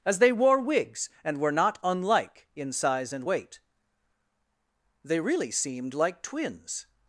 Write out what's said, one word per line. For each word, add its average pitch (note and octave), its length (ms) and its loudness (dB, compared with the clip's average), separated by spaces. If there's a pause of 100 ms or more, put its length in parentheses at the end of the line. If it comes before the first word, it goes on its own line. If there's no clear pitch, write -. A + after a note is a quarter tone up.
As F#3+ 140 0
they A#3+ 120 8
wore C4 280 4
wigs A#3 500 -2 (140)
and D3 160 -4
were D3 120 2
not F3+ 320 2
unlike F#3 720 0
in C#3 160 -8
size C3 400 -2
and C3 140 -8
weight D3+ 380 -4 (1400)
they D#3+ 160 0
really A3 300 -2
seemed B2+ 420 -6
like E3+ 300 -2
twins. - 640 -10 (220)